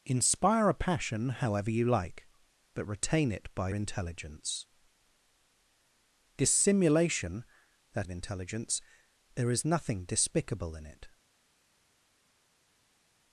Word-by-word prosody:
Inspire 185 - +4
a 185 - +5
passion 130 -10 -2
however 105 -4 -2
you 115 +1 +1
like, 110 -9 -1 0.5
but - - -7
retain 125 - 0
it 90 - -9
by 95 -2 -4
intelligence. 85 -6 -6 1.7
Dissimulation, 160 - +4 0.5
that 100 - -4
of 95 - -9
intelligence, 95 +4 -5 0.5
there 120 -1 0
is 120 +5 +1
nothing 145 - -1
despicable 85 -2 0
in 75 - -16
it. 75 - -21
110 Hz, 95 wpm, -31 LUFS, 95-150 Hz, 1.7 s, a